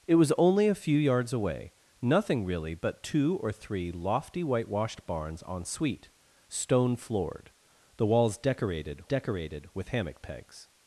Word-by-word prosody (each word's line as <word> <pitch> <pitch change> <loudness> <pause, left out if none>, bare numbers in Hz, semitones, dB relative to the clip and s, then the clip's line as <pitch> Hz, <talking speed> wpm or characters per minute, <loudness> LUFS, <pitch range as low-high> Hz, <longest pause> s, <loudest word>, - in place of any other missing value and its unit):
It 165 - +7
was 165 -2 +7
only 185 +6 +6
a 205 - +4
few 170 -7 +2
yards 125 -5 +3
away, 95 - -3 0.3
nothing 160 - +3
really 85 -3 -4
but 80 - -5
two 155 +5 +2
or 110 - -3
three 100 -4 -6
lofty 105 - -2
whitewashed 115 -6 -2
barns 80 -1 -6
en 90 -1 -7
suite, - - -3 0.4
stone 125 -1 +2
floored, 110 -6 -5 0.5
the 110 - +2
walls 115 -2 +4
decorated 90 - -2
decorated 85 - -4
with - - -7
hammock - - -4
pegs. - - -14
115 Hz, 150 wpm, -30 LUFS, 90-145 Hz, 0.5 s, It